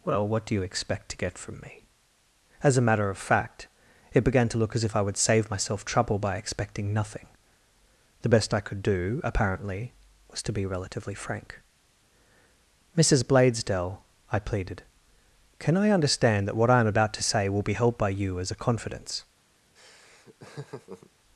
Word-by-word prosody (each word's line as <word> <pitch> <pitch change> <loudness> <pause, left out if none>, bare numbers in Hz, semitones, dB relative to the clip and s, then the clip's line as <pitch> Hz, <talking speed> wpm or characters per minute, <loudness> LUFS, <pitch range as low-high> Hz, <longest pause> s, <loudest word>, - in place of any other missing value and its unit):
Well, 105 +1 0
what 110 +1 -2
do 110 - -1
you 100 - -1
expect 90 - -5
to - - -8
get - - -5
from - - -13
me?" - - -19 0.8
As 145 -3 +6
a 130 -3 +4
matter 105 -3 +3
of 95 - -11
fact, - - 0 0.5
it - - +5
began 120 -3 +4
to 115 - -4
look 110 -1 0
as 115 -1 0
if 110 - -4
I 105 - +3
would 100 0 -3
save 110 -1 +4
myself 100 0 -3
trouble 115 -2 +1
by 100 -2 -3
expecting 105 -1 -6
nothing. 105 -1 -5 0.9
The - - -1
best - - +4
I - - +1
could 100 -2 -9
do, 95 +3 -1
apparently, 100 0 -3 0.4
was - - -6
to - - -4
be 100 -2 -3
relatively 95 +1 -8
frank." - - -10 1.4
Missus 150 -5 +6
Bladesdell," 115 -8 +3 0.3
I - - +1
pleaded," - - -7 0.8
can 150 +4 +2
I 210 +2 +4
understand 125 - +3
that 105 - -4
what 115 +2 +3
I 125 0 +8
am 110 - +3
about 110 0 +2
to - - -5
say 100 -4 +2
will 100 +1 0
be 105 - -2
held 120 +3 +1
by 105 -2 +1
you 95 -2 -4
as 95 +4 -4
a 110 - -7
confidence?" 115 0 -4
105 Hz, 170 wpm, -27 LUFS, 100-120 Hz, 1.4 s, I